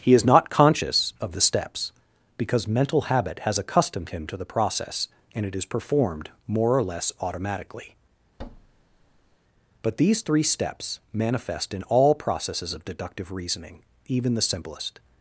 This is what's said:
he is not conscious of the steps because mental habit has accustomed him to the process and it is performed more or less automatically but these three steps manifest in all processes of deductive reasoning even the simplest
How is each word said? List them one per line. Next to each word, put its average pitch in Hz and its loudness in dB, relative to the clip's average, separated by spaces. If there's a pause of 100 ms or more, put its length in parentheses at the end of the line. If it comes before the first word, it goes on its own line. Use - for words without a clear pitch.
he 127 8
is 117 4
not 127 8
conscious - 4
of 95 -6
the 95 -2
steps - -2 (440)
because 117 -2
mental 131 2
habit 120 -2
has 104 -2
accustomed 98 0
him 80 -8
to 90 -10
the 90 -12
process - -4 (280)
and 107 -2
it 95 -6
is 92 -6
performed 107 -2 (180)
more 113 2
or 123 2
less 87 -6
automatically 95 -8 (1800)
but - -2
these 208 4
three 151 2
steps - -4 (120)
manifest 110 -2
in 92 -8
all 135 6
processes 90 -6
of 80 -12
deductive 90 -8
reasoning 85 -8 (240)
even 123 0
the 110 -2
simplest - -8 (180)